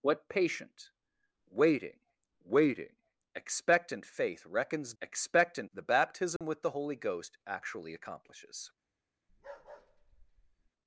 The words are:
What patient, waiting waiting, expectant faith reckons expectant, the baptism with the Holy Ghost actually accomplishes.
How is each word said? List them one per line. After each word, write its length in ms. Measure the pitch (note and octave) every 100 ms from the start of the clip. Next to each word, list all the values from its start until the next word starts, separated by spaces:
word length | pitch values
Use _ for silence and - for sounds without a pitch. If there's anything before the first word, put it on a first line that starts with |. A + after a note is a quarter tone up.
What 280 | C3+ D#3+ _
patient, 600 | G3+ E3+ - - - - _ _ _ _ _
waiting 540 | _ G#2 D#3+ C3+ F2+ - _ _ _ _
waiting, 580 | F2 B2+ D#3 F#2+ C2+ _ _ _ _
expectant 720 | - - - - E3+ E3+ A#2
faith 400 | - - A#2+ E2+
reckons 480 | E2 G2+ C#3 D#3 B2+ A2+
expectant, 720 | - - - E3+ E3+ - G2+
the 120 | G2
baptism 640 | - B2 D#3 - F3+ E3 D#3
with 160 | D3+
the 80 | E3
Holy 260 | C#3 D3
Ghost 420 | C3 G#2+ F2 E2 _
actually 480 | - F#2+ - G#2 D#2+
accomplishes. 800 | D#2+ - D#2+ _ - - - - _ _ _ _ _ _ _ C#5 C#5 - - _ _ _ - - _ _ _ _ _